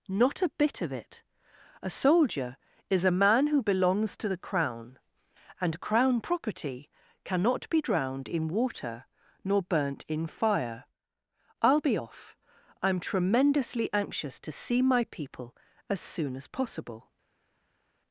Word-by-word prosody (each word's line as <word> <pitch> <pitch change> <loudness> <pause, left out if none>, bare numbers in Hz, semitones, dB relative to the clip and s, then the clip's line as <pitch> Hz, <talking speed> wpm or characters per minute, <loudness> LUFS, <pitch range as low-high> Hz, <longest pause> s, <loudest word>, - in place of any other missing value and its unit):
"Not 240 - +2
a 365 - +3
bit 295 -1 0
of - - -3
it! - - -10 0.6
A - - -3
soldier 250 - +3 0.3
is 190 -1 +2
a 180 -1 +4
man 215 +9 +6
who 295 -2 +3
belongs 195 0 +2
to - - -2
the 190 -2 -3
crown, 130 - -3 0.6
and 170 -3 -1
'crown 240 +3 +2
property 200 - -4 0.4
cannot 195 +7 0
be 320 -1 +3
drowned 135 - -2
in 160 -2 -1
water 155 - -3 0.4
nor 200 +1 +2
burnt 150 -6 -2
in 155 +1 -2
fire.' 155 - -1 0.8
I'll 275 +6 +6
be 260 -9 +2
off: 115 - -9 0.5
I'm 190 -1 +2
tremendously 240 - +2
anxious 200 -9 -2
to 155 - -7
see 245 - +2
my 250 -2 +4
people 130 -6 -11 0.3
as 200 -3 0
soon 140 -6 -3
as 135 - -8
possible." 160 - -6
190 Hz, 135 wpm, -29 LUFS, 150-245 Hz, 0.8 s, man